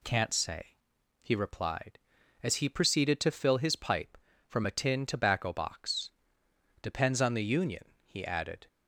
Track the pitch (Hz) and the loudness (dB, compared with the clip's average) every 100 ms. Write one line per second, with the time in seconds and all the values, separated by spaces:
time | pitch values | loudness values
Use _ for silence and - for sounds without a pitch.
0 | - 120 110 - - 80 - _ _ _ | 0 0 2 0 -2 -6 -10 _ _ _
1 | _ _ - 110 101 - 82 82 - - | _ _ -2 0 0 -2 -4 -4 -10 -20
2 | _ _ _ _ 123 - 139 - 170 160 | _ _ _ _ -4 -2 -2 0 2 4
3 | 143 147 160 - 143 131 156 - - 87 | 2 2 0 2 2 2 0 -4 -2 -2
4 | - - _ _ _ 120 101 - 139 131 | -2 -16 _ _ _ -2 -2 0 0 0
5 | 135 127 104 95 92 85 80 - - - | -2 2 2 2 -2 -4 -6 -8 -6 -6
6 | - _ _ _ _ _ _ _ - - | -6 _ _ _ _ _ _ _ -10 0
7 | 131 127 127 117 104 139 175 85 - _ | 2 4 2 2 2 2 0 -4 -12 _
8 | _ 98 92 85 76 87 - _ | _ -8 -4 -4 -4 -10 -16 _